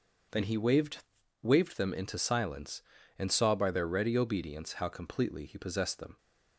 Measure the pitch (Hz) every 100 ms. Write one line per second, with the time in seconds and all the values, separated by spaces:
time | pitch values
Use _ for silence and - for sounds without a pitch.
0 | _ _ _ - 98 110 113 139 151 -
1 | - _ _ _ 113 147 180 - 95 87
2 | 98 95 - 120 95 71 73 - _ -
3 | - - 95 - 110 107 98 90 85 92
4 | 110 120 120 98 78 76 78 - 87 -
5 | 85 - 123 78 73 - - 95 90 -
6 | - - _ _ _